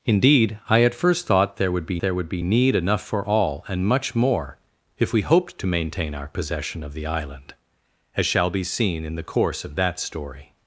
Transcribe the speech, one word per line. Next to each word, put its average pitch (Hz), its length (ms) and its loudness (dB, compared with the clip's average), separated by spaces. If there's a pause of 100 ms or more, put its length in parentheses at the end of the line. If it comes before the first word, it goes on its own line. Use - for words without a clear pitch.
Indeed, 113 600 4
I 113 140 6
at 120 140 4
first 175 320 0
thought 98 300 2
there 92 140 0
would 90 140 -2
be 87 140 -4
there 92 140 0
would 90 140 -2
be 90 140 -4
need 117 340 2
enough 95 260 2
for - 240 -4
all, 92 440 0
and 92 180 0
much 127 260 0
more, 113 440 0 (420)
if 110 140 0
we 110 80 2
hoped 160 380 2
to 95 80 -4
maintain 82 460 -2
our 73 140 -8
possession 78 560 -6
of 73 100 -10
the 76 140 -8
island, 71 460 -8 (640)
as 95 80 0
shall 90 240 2
be 92 160 -2
seen 85 400 -2
in 80 100 -6
the 80 80 -6
course 92 400 -2
of 73 120 -10
that 90 260 -2
story. 69 520 -10 (140)